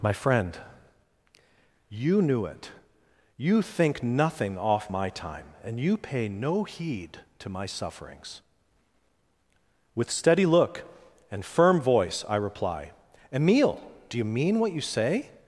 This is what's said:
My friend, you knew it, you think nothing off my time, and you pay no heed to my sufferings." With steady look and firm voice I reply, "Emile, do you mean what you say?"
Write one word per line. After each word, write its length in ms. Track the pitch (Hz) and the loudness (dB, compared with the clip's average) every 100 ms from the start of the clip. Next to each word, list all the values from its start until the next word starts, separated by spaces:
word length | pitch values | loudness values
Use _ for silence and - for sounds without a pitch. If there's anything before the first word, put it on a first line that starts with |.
My 100 | 104 | 0
friend, 440 | 104 139 123 90 - - - _ _ _ _ _ _ _ _ _ _ _ | 0 2 2 0 -8 -18 -20 _ _ _ _ _ _ _ _ _ _ _
you 360 | 104 139 202 | -4 2 4
knew 220 | 160 127 | 4 2
it, 260 | 87 71 - - _ _ _ _ _ - | -2 -8 -18 -20 _ _ _ _ _ -6
you 240 | 143 220 | 2 2
think 400 | - - 160 143 | 0 0 0 0
nothing 560 | 120 127 156 - 101 95 | -2 2 0 0 -4 -2
off 340 | 107 107 - | 0 0 0
my 200 | 95 95 | -4 -4
time, 360 | - 87 76 - - | -6 -12 -12 -16 -16
and 160 | 117 117 | -10 -4
you 180 | 156 214 | -2 -2
pay 320 | - 135 110 | -2 -4 -4
no 340 | 98 135 190 | -4 -2 -2
heed 560 | 202 - 165 110 85 - - _ | -4 -8 -8 -6 -10 -18 -20 _
to 100 | 101 | -10
my 160 | 95 | -8
sufferings." 760 | 98 - 87 - 76 69 - - _ _ _ _ _ _ _ _ _ _ _ _ _ _ _ | -8 -6 -8 -10 -18 -18 -18 -20 _ _ _ _ _ _ _ _ _ _ _ _ _ _ _
With 140 | 110 117 | -4 -4
steady 360 | - 160 170 | 2 4 6
look 400 | 180 170 135 - - - - _ _ | 6 6 4 -2 -16 -20 -20 _ _
and 140 | 101 | -12
firm 380 | - - 180 180 | -4 4 6 6
voice 420 | 127 120 87 - - | 4 4 2 -4 -2
I 80 | 104 | -2
reply, 540 | 101 - 95 80 73 - _ _ _ | -2 -4 -6 -6 -10 -18 _ _ _
"Emile, 480 | 135 160 254 233 - - - - | 0 4 4 4 0 -12 -20 -8
do 100 | 117 | -4
you 60 | |
mean 360 | 110 117 160 220 | -2 0 0 0
what 120 | 226 | 0
you 100 | - | -4
say?" 500 | - - 113 214 - - | -4 -2 0 -2 -6 -20